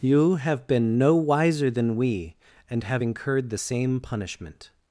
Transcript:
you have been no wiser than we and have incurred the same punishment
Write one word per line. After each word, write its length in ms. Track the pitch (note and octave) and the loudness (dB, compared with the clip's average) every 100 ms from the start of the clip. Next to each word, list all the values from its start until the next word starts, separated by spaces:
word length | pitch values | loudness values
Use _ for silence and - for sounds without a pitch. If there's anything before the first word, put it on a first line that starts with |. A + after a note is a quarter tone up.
you 340 | C3 C#3+ E3 F3+ | 4 4 4 0
have 280 | D3+ C#3 | -2 -4
been 320 | - B2 A2+ A#2 | 0 2 2 4
no 160 | C#3 | 4
wiser 560 | E3 D3+ D3 E3 D3+ C3+ | 4 2 2 2 2 0
than 260 | A#2+ A#2 | 0 0
we 400 | A2+ B2+ G2+ E2 - _ _ _ | 0 0 -2 -6 -16 _ _ _
and 160 | A#2 | -6
have 180 | G2 B2+ | -4 -4
incurred 500 | A#2 A2 C#3 C3+ B2 | -2 -4 -2 -2 -2
the 80 | G#2+ | -8
same 420 | - A#2+ B2+ B2+ | -4 -2 -2 -2
punishment 720 | - A2+ F#2 - E2 - - _ _ | -4 -6 -6 -10 -16 -18 -20 _ _